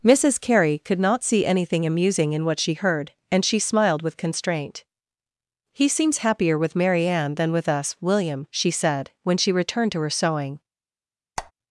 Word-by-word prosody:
Missus 265 +2 +5
Carey 170 -11 +3
could 190 +5 -3
not 225 +7 +1
see 215 -5 +2
anything 175 -2 0
amusing 165 -1 +1
in 155 +1 -3
what 160 -2 -1
she 165 - 0
heard, 160 -3 -2 0.2
and 185 +1 +2
she 220 - +3
smiled 210 -7 +2
with 160 -1 -5
constraint. 165 -3 -5 0.9
"He 280 0 +2
seems 310 -1 +2
happier 195 -8 +1
with 160 0 -2
Mary 180 -1 +2
Ann 160 -5 -1
than 165 +1 -1
with 170 -1 -2
us, 145 -2 -1
William," 170 -7 -2
she 180 - 0
said, 150 -5 -1
when 180 -1 +1
she 185 +2 +2
returned 205 +5 -1
to 170 - -3
her 155 -1 -3
sewing. 150 -3 -2
175 Hz, 175 wpm, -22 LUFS, 155-195 Hz, 0.9 s, Missus